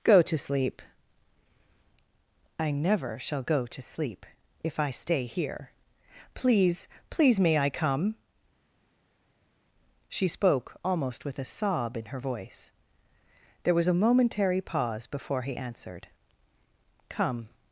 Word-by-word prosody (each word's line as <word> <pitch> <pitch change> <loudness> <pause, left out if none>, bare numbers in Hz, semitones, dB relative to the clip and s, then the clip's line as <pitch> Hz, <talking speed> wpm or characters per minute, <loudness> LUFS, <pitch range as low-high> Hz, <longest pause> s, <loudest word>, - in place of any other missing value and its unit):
Go 195 -6 +8
to 165 -1 0
sleep."" 135 -2 +1 1.8
I 155 -2 0
never 145 - -1
shall 135 +1 -3
go 130 -2 0
to 130 +3 -6
sleep 130 - -2 0.4
if 160 -1 -5
I 150 -1 +1
stay 135 0 +3
here. 170 +9 -6 0.6
Please 195 -9 +3 0.2
please 260 - +5
may 165 -5 +4
I 140 0 +2
come?" 155 +8 -1 1.9
She 185 - +1
spoke 155 - +3
almost 150 -9 -2
with 140 -1 -6
a 130 - -4
sob 145 - +2
in 115 +3 -10
her 130 - -5
voice. 125 -6 -7 0.9
There 175 - +3
was 170 +1 +3
a 180 0 +3
momentary 220 -5 +3
pause 115 -10 -3
before 140 -2 -5
he 130 0 -6
answered." 120 -2 -8 1.0
Come." 120 -3 -3
150 Hz, 120 wpm, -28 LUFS, 130-180 Hz, 1.9 s, Go